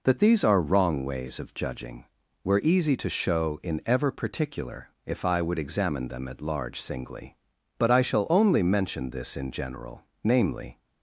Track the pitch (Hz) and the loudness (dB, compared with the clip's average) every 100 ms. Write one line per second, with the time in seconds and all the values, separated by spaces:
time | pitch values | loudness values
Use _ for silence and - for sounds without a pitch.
0 | - 127 214 233 120 98 76 98 92 73 | 2 4 6 6 4 4 4 4 4 2
1 | 67 67 64 - 67 - 65 62 58 58 | -2 -4 -6 -8 -10 -6 -6 -6 -12 -12
2 | - _ _ _ 92 101 156 185 151 135 | -18 _ _ _ 0 2 4 2 2 0
3 | 101 - - 85 80 76 90 78 - 127 | -2 -2 0 0 0 -2 -4 -4 0 0
4 | 139 - 113 - 151 - 64 57 - _ | 0 -4 -8 -4 -6 -4 -8 -10 -16 _
5 | - 80 90 87 85 82 71 85 92 69 | -8 -4 0 0 0 -2 -2 -2 -2 -2
6 | 64 62 65 64 76 76 60 55 - 67 | -4 -6 -8 -6 -4 -4 -6 -8 -8 -8
7 | 64 58 - _ _ _ _ _ 117 127 | -8 -12 -14 _ _ _ _ _ 2 2
8 | 123 110 101 175 214 135 87 101 95 76 | 2 0 2 4 4 4 4 2 0 -4
9 | 65 64 62 71 67 - 65 62 58 58 | -6 -6 -8 -6 -6 -6 -8 -8 -12 -14
10 | _ _ 107 127 98 57 60 - _ _ | _ _ 2 2 2 -2 -10 -16 _ _